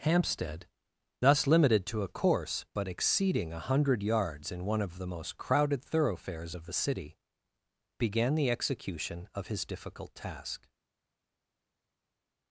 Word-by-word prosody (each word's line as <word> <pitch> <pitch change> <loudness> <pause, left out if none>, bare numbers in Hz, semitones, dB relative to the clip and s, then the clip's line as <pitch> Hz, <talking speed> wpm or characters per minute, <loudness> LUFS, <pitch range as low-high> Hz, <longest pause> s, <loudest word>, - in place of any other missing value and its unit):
Hampstead, 155 - +1 0.5
thus 140 +4 +6
limited 135 - +6
to 110 0 -2
a 95 - -3
course - - +1
but 100 -2 -2
exceeding 100 - +2
a 85 - -7
hundred 135 - +2
yards 100 -9 -1
in 90 +1 -7
one 110 +1 0
of 90 -3 -4
the 90 -1 -6
most 85 -3 -7
crowded 145 -3 +2
thoroughfares 90 - -2
of 85 -2 -10
the 85 - -11
City, 90 - -1 0.8
began 115 +5 +1
the 145 -6 +2
execution 95 - -3
of 100 -2 -6
his 105 -3 -2
difficult - - -10
task. - - -8
105 Hz, 135 wpm, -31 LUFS, 90-135 Hz, 0.8 s, thus